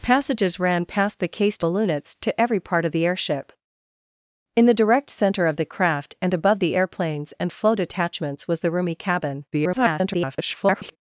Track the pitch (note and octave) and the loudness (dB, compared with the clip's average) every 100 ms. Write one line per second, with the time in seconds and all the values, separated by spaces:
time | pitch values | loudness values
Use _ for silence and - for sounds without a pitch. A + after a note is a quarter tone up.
0 | - C4 C#4+ B3 F#3 - F3+ F3 F3 - | 2 2 2 0 0 0 0 0 -2 -2
1 | G3+ - F3 - G#3 - E3 F#3 G#3+ D3 | -2 -2 -6 0 0 2 0 2 0 0
2 | - - - - A#3 G#3 - E3+ E3 E3 | -6 -6 -4 0 0 0 0 0 0 0
3 | E3+ F3+ - C#3+ - _ _ _ _ _ | 0 0 -2 -4 -6 _ _ _ _ _
4 | _ _ _ _ _ - A#3 A#3 G#3+ B3+ | _ _ _ _ _ 4 4 6 4 4
5 | - - G3 F#3+ E3 D3+ D#3 - F3+ D3 | 0 0 0 2 0 0 -6 0 0 0
6 | - - F3+ F3+ G3 G#3 F3 F3+ F#3 - | -6 -4 -2 2 2 2 2 0 -2 -2
7 | E3 D3 D3 - F3+ - G#3+ A3 F3 - | -4 -4 -8 -6 -6 0 0 2 -2 -2
8 | F3 - D3 C#3+ - E3 E3+ F3 F3 E3 | -4 -4 -6 -6 -4 -2 0 0 -2 -4
9 | G3+ F3+ D3 C#3 C#3+ D3+ D#3 F#3 A#3+ D#3 | -4 -2 -2 -6 -4 -2 0 2 0 2
10 | F#3+ F3+ C#3+ - - - G3 F#3+ - _ | -2 -2 -4 -6 -8 -2 0 0 -6 _